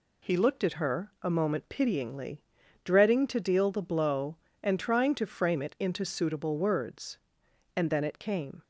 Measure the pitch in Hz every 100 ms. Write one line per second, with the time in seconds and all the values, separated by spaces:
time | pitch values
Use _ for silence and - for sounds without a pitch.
0 | _ _ - 175 233 277 175 151 147 131
1 | 208 _ 185 165 156 151 _ - 262 156
2 | 120 135 123 151 _ _ _ _ - 185
3 | 208 247 277 240 190 185 196 196 170 160
4 | 151 139 139 165 _ _ 202 190 - 233
5 | 269 285 214 - 175 165 143 - 190 180
6 | 190 - 165 156 156 151 196 175 113 -
7 | - - _ _ _ _ _ - 160 151
8 | 147 - - 190 139 -